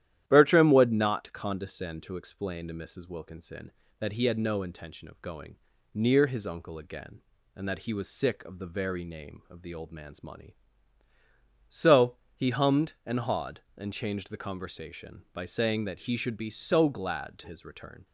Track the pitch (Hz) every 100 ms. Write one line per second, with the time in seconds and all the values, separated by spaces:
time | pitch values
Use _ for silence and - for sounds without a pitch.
0 | _ _ _ 139 147 170 156 135 123 110
1 | 107 104 - - 104 98 95 - 90 82
2 | - 92 - - 98 85 85 82 80 -
3 | 87 85 78 82 - 78 80 _ _ _
4 | 107 107 120 113 110 104 92 87 85 -
5 | 80 82 90 80 80 85 _ _ _ 104
6 | 117 135 135 123 98 85 - 80 78 76
7 | - 113 _ _ _ - 98 95 - 104
8 | 95 - 131 107 - 92 92 92 95 90
9 | 85 80 76 80 _ 87 87 82 80 82
10 | 73 73 76 - - _ _ _ _ _
11 | _ _ _ _ _ _ _ - 165 139
12 | 123 - _ _ 131 120 139 139 156 -
13 | - 123 120 95 67 85 _ - 101 -
14 | 110 101 - 104 104 92 92 - 80 85
15 | - 87 _ - - - 113 110 104 87
16 | - 120 127 107 110 - - 165 156 110
17 | 92 80 73 - - 82 80 - 80 -
18 | -